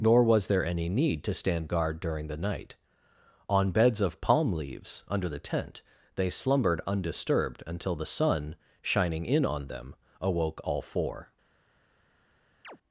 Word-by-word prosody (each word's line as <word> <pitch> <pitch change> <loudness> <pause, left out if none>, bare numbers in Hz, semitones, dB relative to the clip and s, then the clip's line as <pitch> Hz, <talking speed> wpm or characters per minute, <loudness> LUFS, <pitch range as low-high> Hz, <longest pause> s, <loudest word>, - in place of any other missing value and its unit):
Nor 115 +2 +7
was 110 -4 +4
there 95 -4 +2
any 85 0 -2
need 140 - +1
to 105 - 0
stand 85 -4 -1
guard 80 -1 -1
during 80 -3 -4
the 75 0 -6
night. 100 +4 -5 0.7
On 95 -1 +3
beds 110 +1 +5
of 90 -5 0
palm 155 -7 +4
leaves, 75 -6 -6
under 95 -3 -1
the 75 -2 -7
tent, - - -5 0.3
they 95 -1 0
slumbered 130 - +3
undisturbed 95 -4 0
until 85 +2 -3
the 80 0 -4
sun, 75 +1 +1 0.3
shining 85 -2 +1
in 145 +3 +4
on 70 - -3
them, 65 +2 -11 0.2
awoke 85 -4 -1
all - - -2
four. - - -5
90 Hz, 150 wpm, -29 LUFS, 80-105 Hz, 0.7 s, Nor